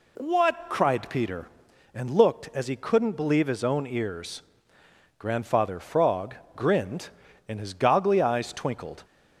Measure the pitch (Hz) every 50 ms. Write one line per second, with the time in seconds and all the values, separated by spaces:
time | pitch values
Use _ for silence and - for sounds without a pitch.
0 | _ _ _ - 262 311 349 349 339 330 320 - - - - - 180 143 127 117
1 | - - - 139 117 101 92 85 82 - - - _ _ _ _ _ _ _ 123
2 | 127 120 135 196 226 170 - - - - - 139 123 123 135 113 - - 220 226
3 | 233 226 180 143 156 151 151 151 156 139 123 107 120 123 139 147 139 123 123 117
4 | 113 101 90 85 85 - - - _ _ _ _ _ _ _ _ _ _ _ _
5 | _ _ _ _ - 113 113 117 113 - - 113 107 104 92 87 - - - 160
6 | 170 135 98 92 95 120 - - - _ _ - 117 156 202 175 98 92 123 180
7 | - - - _ - - - _ _ - 110 104 104 98 95 92 131 123 143 190
8 | 190 202 196 190 151 120 120 120 117 - - - - 143 117 - - 78 71 -
9 | - _ _ _ _ _ _ _